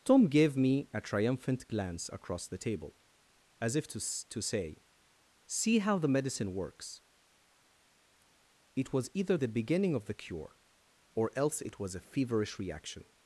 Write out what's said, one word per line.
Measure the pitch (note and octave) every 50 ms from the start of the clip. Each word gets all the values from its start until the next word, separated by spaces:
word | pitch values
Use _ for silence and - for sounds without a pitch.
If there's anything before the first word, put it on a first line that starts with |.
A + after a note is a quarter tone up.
| _
Tom | - C4 C4+ A#3
gave | D3+ C3+ D3+ D#3 D#3 C3+
me | C3+ C3 C3 C3+ C#3 C#3 - -
a | G#2+
triumphant | - - - G2+ G#2+ A#2+ C3 B2+ - - C3 B2+ -
glance | - A2+ G#2+ G2 F2+ E2+ E2+ - -
across | - F#2 - - F2+ F2 -
the | - F2+
table, | F2+ - A#2+ G#2+ D#2+ - - - _ _ _ _ _ _ _ _ _ _ _ _ _
as | A#2 A#2 A#2
if | D#3 D3
to | - - G#2+ - - - - - _
to | - A2+
say, | F#2+ - - G#2+ F2 D#2 D#2+ - _ _ _ _ _ _ _ _ _ _ _ _ _
See | - - - - A3 A3+ A3+
how | F#3+ G#3+ G3+
the | F#3 D#3
medicine | C#3+ C3 C3+ C3+ C3+ - - A2 G2 F2+
works! | G2 F2 - - - - - - - _ _ _ _ _ _ _ _ _ _ _ _ _ _ _ _ _ _ _ _ _ _ _ _ _ _ _ _ _ _ _ _ _ _ _
It | B2+ C3 -
was | - C3 A#2+ - _
either | F#3+ G3 F#3 F#3+
the | D#3+ C3 A#2
beginning | A2 A#2 A2+ A#2 D#3 F#3 G3+ F#3 D#3
of | A#2+ G#2
the | - G#2
cure, | - - - F#2 D#2+ - - - _ _ _ _ _ _ _ _ _ _ _ _
or | A2+ A2+ A2+ -
else | C3 C#3+ D3+ - -
it | - - - -
was | G2+ F#2+ F#2
a | F2+
feverish | - - - C#3 C3+ A#2 A#2 A2 G#2+ - -
reaction. | - G2 F2+ D#2 D#2 - - - - - _ _ _ _